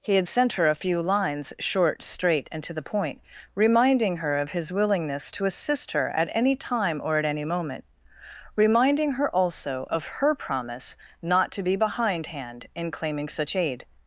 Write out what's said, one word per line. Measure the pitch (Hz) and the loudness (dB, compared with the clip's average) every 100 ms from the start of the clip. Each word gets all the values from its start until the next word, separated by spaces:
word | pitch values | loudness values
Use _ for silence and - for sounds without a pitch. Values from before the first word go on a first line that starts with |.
He | - | 2
had | 196 | 2
sent | 180 247 247 | 4 2 2
her | - 160 | 4 2
a | 151 | 2
few | 185 175 | 0 0
lines | 170 202 175 147 143 - | 2 0 0 -2 -4 -4
short, | - 196 170 - | -2 2 2 2
straight, | - - 180 156 - | -2 0 2 2 -2
and | 156 | -8
to | - | -6
the | 160 147 | -8 -4
point | 214 156 - _ - - | -4 -4 -6 _ -20 -10
reminding | - 220 233 262 262 214 | 2 4 6 4 4 2
her | 170 156 143 | 0 0 0
of | 143 | 0
his | 175 160 | -4 -2
willingness | 185 208 190 156 143 - | 0 2 2 0 0 -2
to | - | 0
assist | 196 185 - 285 - | -2 0 0 0 0
her | 151 127 | 0 0
at | - 170 | -2 -2
any | - 254 | 2 2
time | 269 - 240 190 151 | 0 -2 -2 0 -2
or | 151 156 | 0 0
at | |
any | 151 151 | 0 -2
moment, | 151 175 160 131 _ _ - - - - - | -2 -2 -4 -8 _ _ -20 -20 -20 -20 -8
reminding | - 214 226 262 285 302 254 | 2 4 6 4 2 0 0
her | 285 | 0
also | - 180 - 147 131 131 | 2 0 0 -4 -4 -2
of | 165 - | -4 -4
her | - 294 302 | 0 0 0
promise | - 135 120 123 - - - _ | -2 -4 -4 -4 -4 -4 -10 _
not | 170 180 - | 0 0 0
to | - | -2
be | 175 190 | -2 0
behindhand | 208 220 226 170 160 143 123 120 - - | 0 0 -2 -2 -6 -8 -10 -12 -14 -8
in | 170 | -8
claiming | - 156 151 147 | -4 -4 -4 -2
such | - 147 190 | -2 -2 -2
aid. | 160 127 - - | -2 -4 -12 -20